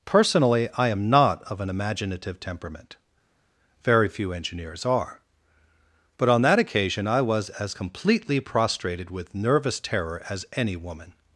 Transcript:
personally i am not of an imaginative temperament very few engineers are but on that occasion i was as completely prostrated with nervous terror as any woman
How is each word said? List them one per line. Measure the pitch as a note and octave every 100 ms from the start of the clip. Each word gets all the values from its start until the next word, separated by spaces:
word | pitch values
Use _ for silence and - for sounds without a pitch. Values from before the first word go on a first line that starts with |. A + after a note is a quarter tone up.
personally | - G3 G#3+ F3 B2+ A#2 A#2 -
i | B2
am | G2+ G#2
not | C#3 B2+ E2+
of | - G2
an | G2
imaginative | F#2+ G#2 G#2+ G#2 F2+ G2+ F#2
temperament | - F2+ E2 D#2 - - _ _ _ _ _ _ _ _
very | - A2+ G#2
few | - F#2+
engineers | F2 D#2+ E2+ E2 E2
are | B2 B2+ D#2+ - _ _ _ _ _ _ _ _ _ -
but | B2
on | A#2+
that | C3 G#3
occasion | G#3 G#2+ F#2+ G#2+ G#2
i | B2
was | A#2+ A2 G2
as | - G#2
completely | - F#2+ - F#3+ A3+ - C#3
prostrated | - A#2 A2+ - F#2 F2 F2
with | F#2 E2+
nervous | G2+ A2+ D3 C3+ -
terror | - G#2 E2 E2+ -
as | G2 -
any | - A2+ F2+
woman | F2 D#2+ D#2+ _ _